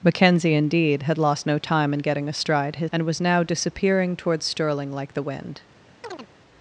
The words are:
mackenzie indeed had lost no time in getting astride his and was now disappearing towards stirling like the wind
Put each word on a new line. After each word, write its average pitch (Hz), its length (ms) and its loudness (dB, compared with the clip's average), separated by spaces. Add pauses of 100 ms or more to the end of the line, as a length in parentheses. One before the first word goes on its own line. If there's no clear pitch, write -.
mackenzie 175 520 4
indeed 151 480 2
had 151 160 0
lost 147 260 0
no 147 140 0
time 147 340 0
in 143 60 -2
getting 143 280 -2
astride 147 500 -2
his 160 140 -4
and 165 120 -2
was 160 180 -2
now 175 200 4
disappearing 180 760 0
towards 165 280 -2
stirling 143 460 -2
like 139 220 -8
the 147 80 -4
wind 135 400 -10 (1000)